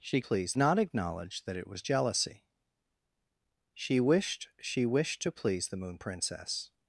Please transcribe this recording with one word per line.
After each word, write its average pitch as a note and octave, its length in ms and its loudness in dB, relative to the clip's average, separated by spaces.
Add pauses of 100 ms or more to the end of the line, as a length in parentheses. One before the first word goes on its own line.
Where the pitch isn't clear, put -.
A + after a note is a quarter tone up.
She - 160 2
please F#2+ 380 0
not D3+ 220 6
acknowledge F2+ 640 -2
that F#2 120 -6
it F2+ 100 -6
was G2 160 -12
jealousy. C3 600 0 (1300)
"She - 240 0
wished D#3 500 2 (120)
she - 260 0
wished C3+ 360 0
to E3+ 100 -2
please F#2+ 340 -2
the F#2+ 160 -6
Moon F2+ 160 -8
Princess." - 720 -8 (180)